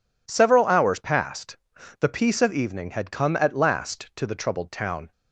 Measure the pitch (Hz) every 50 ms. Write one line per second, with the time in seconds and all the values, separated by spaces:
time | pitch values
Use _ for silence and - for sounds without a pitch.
0 | _ _ _ _ _ - - - 226 226 254 247 226 - 180 180 139 101 92 -
1 | - - 151 135 82 67 - - - - - _ _ _ _ - - - - _
2 | - 135 - - 226 240 214 - 247 220 180 143 123 104 92 95 87 90 - 113
3 | 101 - - - 139 147 165 - 151 147 - 131 156 156 107 69 - - - _
4 | - - _ - - 104 107 - - 117 98 87 87 85 - - 110 98 87 78
5 | 80 85 _ _ _ _